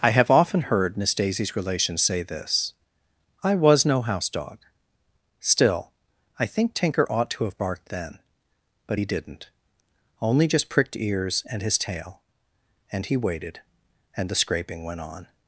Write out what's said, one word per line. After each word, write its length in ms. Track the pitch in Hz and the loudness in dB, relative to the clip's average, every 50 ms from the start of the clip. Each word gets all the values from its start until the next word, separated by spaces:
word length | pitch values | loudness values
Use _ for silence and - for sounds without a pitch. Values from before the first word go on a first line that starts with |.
| - | 2
I 60 | 117 | 6
have 220 | 110 127 123 - | 6 6 6 8
often 300 | 135 151 170 - - 185 | 6 6 6 4 0 -2
heard 360 | 143 - 117 101 92 87 101 | 0 0 0 0 0 0 -2
Miss 160 | 104 101 - - | -2 0 0 0
Daisy's 420 | - 101 98 95 - 101 - - | 0 0 -2 -2 -2 -4 -4 -4
relations 460 | 107 90 95 92 90 - - 85 82 | -6 -4 -4 -2 -2 -2 -2 0 0
say 220 | - - 95 90 85 | 2 2 2 -2 -4
this 500 | - 80 76 - - - - - - _ _ _ _ _ _ _ _ _ _ _ _ _ _ - | -6 -10 -10 -6 -4 -4 -2 -4 -6 _ _ _ _ _ _ _ _ _ _ _ _ _ _ -2
I 120 | 190 202 | -2 0
was 300 | 185 156 151 147 143 - | 4 6 6 6 6 4
no 160 | 156 135 131 | 2 0 0
house 280 | 117 117 101 90 - - | 0 -2 -4 -2 -4 -4
dog. 300 | - 87 71 - - - _ _ _ _ _ _ _ _ _ _ _ _ _ _ _ _ | -4 -6 -8 -8 -14 -20 _ _ _ _ _ _ _ _ _ _ _ _ _ _ _ _
Still, 520 | - - - - 135 107 90 82 - _ _ _ _ _ _ _ _ _ _ - | 0 0 4 4 4 4 4 0 -8 _ _ _ _ _ _ _ _ _ _ -6
I 60 | 123 | -6
think 280 | - - 214 226 233 _ | -4 0 -2 -2 -2 _
Tinker 320 | - - 165 147 - 143 - | -2 -2 0 2 0 0 2
ought 180 | 110 113 117 - | 0 -2 -2 -2
to 120 | - - 123 | -2 -4 -4
have 140 | 101 - | -4 -4
barked 320 | _ 101 92 90 - _ _ | _ -4 -4 -4 -8 _ _
then, 300 | 98 90 85 76 - - _ _ _ _ _ _ _ _ _ _ _ _ _ | -10 -8 -8 -10 -14 -18 _ _ _ _ _ _ _ _ _ _ _ _ _
but 120 | - 110 | -4 -4
he 80 | 104 104 | -2 -2
didn't: 460 | 98 98 82 - - 69 - - _ _ _ _ _ _ _ _ _ _ _ _ _ _ _ | -2 -4 -6 -6 -8 -16 -18 -18 _ _ _ _ _ _ _ _ _ _ _ _ _ _ _
only 260 | 113 110 123 143 165 | 0 2 4 4 2
just 220 | 151 - 151 - _ | 4 2 0 0 _
pricked 280 | - 139 131 - - | 2 2 2 2 -2
ears 460 | - 110 104 101 95 95 95 - - - - | -6 -4 -2 0 -2 -2 -2 -4 -4 -6 -6
and 120 | 123 104 | -8 -4
his 160 | 90 110 - - | 2 2 2 2
tail; 420 | - - 90 82 78 95 - _ _ _ _ _ _ _ _ _ _ _ _ _ _ _ | 2 -2 -6 -8 -10 -12 -18 _ _ _ _ _ _ _ _ _ _ _ _ _ _ _
and 120 | - 98 95 | -6 -6 -2
he 120 | - 139 | -2 -2
waited, 440 | 127 117 98 85 82 87 82 - - _ _ _ _ _ _ _ _ _ _ _ | 0 0 -2 -4 -4 -8 -12 -14 -16 _ _ _ _ _ _ _ _ _ _ _
and 120 | - 92 90 | -6 -4 -2
the 60 | 90 | 0
scraping 500 | - - - 90 85 85 - 92 82 82 | -2 0 0 -2 -4 -4 -8 -10 -10 -8
went 160 | 85 87 82 | -10 -8 -8
on. 280 | 78 78 80 85 90 _ _ _ _ | -10 -12 -12 -14 -16 _ _ _ _